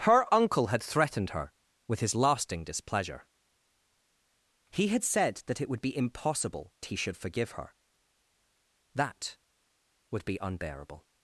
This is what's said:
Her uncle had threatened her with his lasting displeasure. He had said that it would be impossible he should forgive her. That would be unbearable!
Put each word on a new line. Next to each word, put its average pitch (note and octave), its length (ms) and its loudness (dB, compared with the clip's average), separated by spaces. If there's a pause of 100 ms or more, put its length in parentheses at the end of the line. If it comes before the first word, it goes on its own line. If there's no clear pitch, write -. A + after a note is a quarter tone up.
Her A#3+ 320 8
uncle G#3+ 340 4
had A2+ 140 0
threatened C#3+ 480 0
her D2 240 -6 (340)
with A2+ 120 -2
his A2 160 0
lasting A#2+ 480 2
displeasure. - 640 -6 (1400)
He G3 160 2
had A3 160 0
said D#3+ 420 0
that B2+ 160 -4
it - 80 -4
would B2+ 120 -4
be C3 140 -4
impossible B2 800 -2 (120)
he - 100 -6
should F#2 220 -4
forgive A2 360 -4
her. - 220 -12 (1200)
That - 440 -4 (720)
would G#2+ 160 -4
be G2 160 -2
unbearable! D2 640 -8 (180)